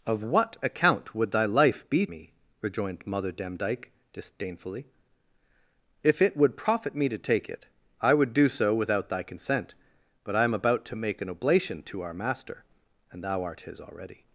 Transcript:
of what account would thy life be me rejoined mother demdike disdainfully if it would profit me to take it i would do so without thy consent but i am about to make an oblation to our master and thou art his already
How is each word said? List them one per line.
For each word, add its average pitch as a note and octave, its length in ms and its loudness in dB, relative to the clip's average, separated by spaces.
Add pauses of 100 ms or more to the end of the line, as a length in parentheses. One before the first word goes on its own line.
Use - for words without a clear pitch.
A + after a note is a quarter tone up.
of A2 180 -2
what C#3+ 400 0
account C#3 500 0
would A2 160 0
thy A2 160 2
life A#2+ 420 2
be F3+ 200 2
me - 280 -16 (260)
rejoined G2 460 -4
mother G2 260 -2
demdike G2 600 -6 (220)
disdainfully F#2+ 760 -10 (1120)
if D3+ 220 4
it - 120 2
would D3 220 4
profit - 380 -2
me C#3+ 120 0
to A2 120 -4
take - 300 0
it - 180 -12 (340)
i C3 140 6
would C3+ 180 2
do C#3+ 160 6
so G#2+ 240 2
without G#2 360 0
thy F#2 120 -4
consent G2 540 -4 (480)
but G2+ 120 -4
i A2+ 80 4
am A#2 120 2
about A#2+ 300 2
to - 100 -10
make A2 260 -4
an F#2 80 -6
oblation A2 540 0
to F#2+ 180 -8
our E2+ 140 -8
master A#2+ 480 -6 (480)
and F2 120 -12
thou F#2+ 200 -2
art E2 180 -8
his E2 180 -14
already F2 440 -16 (100)